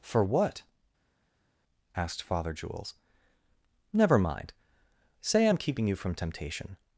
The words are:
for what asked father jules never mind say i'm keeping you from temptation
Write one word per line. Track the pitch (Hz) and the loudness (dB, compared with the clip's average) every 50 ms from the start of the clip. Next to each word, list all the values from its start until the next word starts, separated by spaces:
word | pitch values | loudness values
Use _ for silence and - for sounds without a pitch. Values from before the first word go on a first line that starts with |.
for | - - - 117 101 | -14 0 0 0 2
what | 95 117 165 208 165 - - - _ _ _ _ _ _ _ _ _ _ _ _ _ _ _ _ _ _ _ _ _ _ _ _ _ _ | 2 2 0 0 0 -4 -10 -20 _ _ _ _ _ _ _ _ _ _ _ _ _ _ _ _ _ _ _ _ _ _ _ _ _ _
asked | 92 87 82 - - - | -6 -6 -6 -8 -12 -6
father | - 92 85 80 82 78 | -4 -4 -4 -4 -4 -8
jules | - - 85 85 92 - - - _ _ _ _ _ _ _ _ _ _ _ _ _ _ _ _ _ _ _ | -8 -10 -10 -10 -10 -12 -14 -16 _ _ _ _ _ _ _ _ _ _ _ _ _ _ _ _ _ _ _
never | - 214 220 180 156 | 4 4 6 6 6
mind | 107 92 82 69 50 - - - _ _ _ _ _ _ _ _ _ _ _ _ _ | 6 4 2 -2 -6 -10 -14 -16 _ _ _ _ _ _ _ _ _ _ _ _ _
say | - - - 220 226 | -6 2 4 4 6
i'm | 220 196 | 6 4
keeping | - - 156 135 120 110 | 2 0 -4 -2 0 0
you | 104 98 | 0 0
from | - - 92 87 | -2 -4 -6 -4
temptation | - 85 82 - - 76 76 - - - 92 95 _ _ _ _ | -4 -6 -6 -6 -6 -8 -8 -8 -10 -12 -14 -16 _ _ _ _